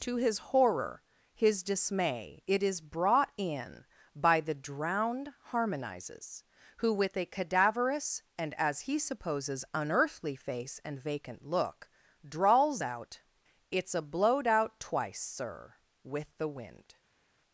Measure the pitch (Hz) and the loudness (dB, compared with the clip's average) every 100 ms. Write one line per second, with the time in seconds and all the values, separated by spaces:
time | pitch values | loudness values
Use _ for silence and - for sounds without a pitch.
0 | 247 240 240 208 - 262 247 156 90 64 | -2 2 2 0 2 6 6 4 -4 -8
1 | _ _ _ - 220 202 196 196 - 190 | _ _ _ 2 4 4 -2 -2 0 0
2 | 170 120 85 - - 196 196 175 156 160 | 0 -2 -8 -12 -2 2 2 -2 -6 0
3 | 185 247 277 - 185 143 113 67 - _ | 4 4 4 -2 -4 -4 -6 -14 -20 _
4 | - 147 170 165 156 147 135 143 160 196 | -20 2 4 4 2 -6 -6 -6 -2 0
5 | 226 247 285 - - 240 226 147 120 90 | 0 -2 -8 -14 -4 -2 0 -2 -6 -8
6 | - - - - _ _ - - 226 202 | -14 -14 -16 -16 _ _ -20 -2 0 2
7 | 196 196 175 - 170 185 202 220 247 294 | 0 0 -4 -4 0 4 4 4 -2 -2
8 | - - _ - 156 - 156 143 - 294 | -4 -8 _ -8 -6 0 0 0 -4 -2
9 | - 240 170 147 139 135 - 156 151 190 | -2 -4 -2 -2 -2 -6 -4 -4 0 2
10 | 302 - 156 135 - 123 127 - 151 139 | 0 -2 -8 -6 -6 -6 -8 -10 -10 -8
11 | 147 147 - 117 131 175 110 - - _ | -6 -6 -8 -14 -4 -2 -2 -6 -20 _
12 | _ _ 147 151 196 240 302 247 131 123 | _ _ -12 2 6 6 4 0 -4 -6
13 | - - _ _ _ _ _ 185 - 170 | -10 -16 _ _ _ _ _ -4 -2 -4
14 | 147 165 208 277 240 220 220 _ - 147 | -4 2 4 4 4 4 2 _ -4 -2
15 | 107 - - - 120 90 - _ _ _ | -2 -6 -8 -6 -8 -8 -16 _ _ _
16 | 135 143 151 _ 156 139 104 58 _ - | -8 -6 -8 _ -6 -6 -14 -18 _ -20
17 | _ _ _ _ _ | _ _ _ _ _